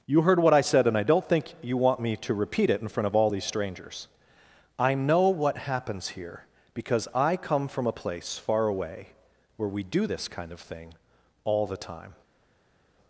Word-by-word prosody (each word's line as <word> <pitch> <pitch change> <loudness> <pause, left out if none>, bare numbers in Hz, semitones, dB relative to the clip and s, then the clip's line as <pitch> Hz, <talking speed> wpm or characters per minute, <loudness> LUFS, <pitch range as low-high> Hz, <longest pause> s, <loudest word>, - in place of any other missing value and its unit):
"You 160 +4 +4
heard 185 +1 +5
what 165 -2 +7
I 145 - +8
said 130 -2 +4
and 110 -2 +3
I 105 - +1
don't 160 - +3
think 165 -4 0
you 125 +1 -3
want 130 0 +3
me 115 -1 -2
to - - -3
repeat 110 - 0
it - - +1
in 110 - -6
front 110 0 -2
of 100 - -4
all 110 0 +5
these 100 -1 -3
strangers. 100 - -6 0.7
I 130 +2 +3
know 155 +8 +4
what 150 -7 +1
happens 125 -8 -5
here 85 -2 -13 0.3
because 115 -3 -2
I 145 +8 +2
come 150 -7 -2
from 130 -2 -4
a 115 - +1
place 85 -6 -7
far 110 0 0
away 95 -2 -6 0.5
where 105 -2 -4
we 100 +1 -5
do 175 - -1
this 220 - -4
kind 85 -1 -11
of 85 - -15
thing 80 -1 -15 0.5
all 105 0 +1
the 95 -1 -8
time. - - -14
115 Hz, 200 wpm, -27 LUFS, 100-145 Hz, 0.7 s, I